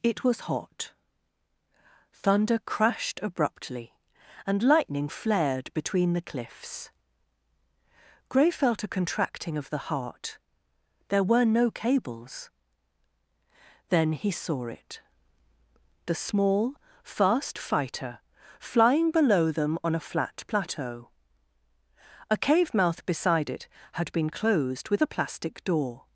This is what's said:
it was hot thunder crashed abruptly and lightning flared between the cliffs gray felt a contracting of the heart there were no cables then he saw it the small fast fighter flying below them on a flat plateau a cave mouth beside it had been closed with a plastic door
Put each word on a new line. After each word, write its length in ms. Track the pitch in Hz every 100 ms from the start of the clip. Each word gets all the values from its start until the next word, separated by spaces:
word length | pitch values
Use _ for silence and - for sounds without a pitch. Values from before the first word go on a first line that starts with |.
it 200 | 233 -
was 260 | 254 233 -
hot 440 | 131 - - - _ _ _ _ _ _ _ _ _ _ _ _
thunder 460 | _ 202 202 214 226
crashed 640 | - - 220 214 - -
abruptly 800 | 214 - 156 - - 123 117 _ _ _ - - -
and 160 | 196
lightning 440 | 247 320 - 143 147
flared 640 | - 220 202 143 131 -
between 380 | - - 185 180
the 100 | 175
cliffs 640 | - 131 117 - - - - _ _ _ _ _ _ _ _ _ _ _ - _ _
gray 220 | 254 330
felt 340 | - 254 233
a 40 | 202
contracting 720 | 190 180 - 196 - - 151
of 100 | 139
the 220 | 143 -
heart 460 | 147 123 - - - _ _ _ _ _ _ _
there 140 | 202
were 220 | 190 233
no 240 | 233 220 240
cables 800 | - 226 269 - 117 120 - - _ _ _ _ _ _ _ _ _ _ _ - _ _
then 240 | 170 156
he 180 | 156 208
saw 360 | - - 139 120
it 340 | 113 _ - _ _ _ _ _ _ _ _ _ _ -
the 80 |
small 580 | 165 - 202 202 196 233 285 _ _
fast 560 | - - 190 247 - -
fighter 640 | - 170 131 - 131 120 _ _ - -
flying 520 | - 233 226 294 330
below 400 | 320 277 190 160
them 260 | 151 151 160
on 100 | 170
a 120 | 160
flat 380 | - 165 127 - -
plateau 640 | 208 170 - 127 120 120 _ _ _ _ _ _ _ _ _ - - -
a 60 | 214
cave 360 | - 330 349
mouth 320 | 214 175 165
beside 460 | - 165 185 165 151
it 160 | - - - -
had 180 | - 170
been 200 | 165 156
closed 580 | - 220 196 131 131 -
with 140 | 202
a 40 | 302
plastic 560 | - 143 - 160 -
door 420 | - 160 131 120 _